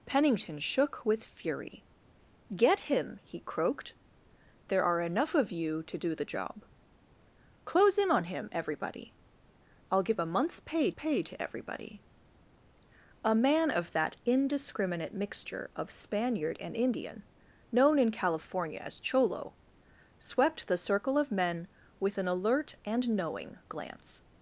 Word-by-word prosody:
Pennington 255 - +2
shook 270 - +1
with 220 +1 +2
fury. - - -7 0.7
"Get 405 -5 +6
him," - - -1
he - - -11
croaked. - - -2 0.7
"There 190 -1 +3
are 175 -1 +3
enough 200 - 0
of 275 -9 +3
you 160 -2 -3
to 160 - -7
do 170 -3 -2
the 145 - -3
job. 210 - -6 1.0
Close 395 +3 +6
in 400 -4 +4
on 185 - +4
him 185 +2 -6
everybody. 155 -3 -5 0.7
I'll 190 +1 +4
give 220 +1 0
a 170 - +1
month's 245 - 0
pay 320 -2 0
pay 310 -1 -1
to - - -7
everybody." - - -8 1.2
A 220 -1 +4
man 295 +7 +5
of 175 -7 -1
that 155 0 +1
indiscriminate 245 - 0
mixture 200 0 -4
of - - -5
Spaniard 210 -6 0
and - - -8
Indian 245 +1 -1 0.5
known 275 +5 +6
in 235 -4 +5
California 175 -4 -2
as - - -6
cholo 260 -1 +1 0.6
swept 285 +5 +1
the 180 - +2
circle 200 +9 +1
of 295 -3 +2
men 175 -2 0 0.3
with 195 +1 -1
an 190 - -1
alert 215 +11 +1
and 235 +3 0
knowing 185 -8 -3
glance. - - -8
215 Hz, 140 wpm, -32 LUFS, 175-275 Hz, 1.2 s, Get